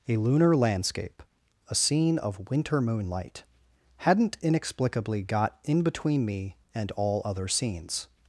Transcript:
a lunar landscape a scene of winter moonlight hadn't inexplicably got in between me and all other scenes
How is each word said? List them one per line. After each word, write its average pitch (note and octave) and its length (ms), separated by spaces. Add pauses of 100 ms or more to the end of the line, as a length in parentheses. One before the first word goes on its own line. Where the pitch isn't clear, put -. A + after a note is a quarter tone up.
a A2+ 100
lunar D3 380
landscape G#2 680 (480)
a - 40
scene D#3+ 440
of G2 300
winter C#3+ 320
moonlight G2 640 (520)
hadn't G#3 440
inexplicably B2 840
got G#2+ 400
in D#3+ 180
between D3+ 440
me G2 320 (180)
and G#2+ 160
all G#2 320
other F#2+ 240
scenes F2 640 (180)